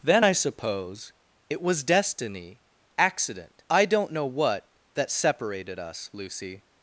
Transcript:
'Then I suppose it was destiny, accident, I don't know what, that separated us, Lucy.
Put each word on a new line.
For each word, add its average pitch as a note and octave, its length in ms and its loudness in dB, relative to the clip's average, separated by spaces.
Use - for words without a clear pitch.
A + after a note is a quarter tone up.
'Then G3+ 220 6
I G3+ 80 8
suppose G#2 800 -4
it D#3+ 100 -4
was F3 220 0
destiny, A2+ 760 -2
accident, A#2 720 -2
I F#3+ 160 4
don't G3+ 280 0
know D3+ 140 -2
what, B2+ 420 -2
that C3+ 160 -2
separated G2 720 -2
us, E2+ 320 -12
Lucy. F#2+ 500 -10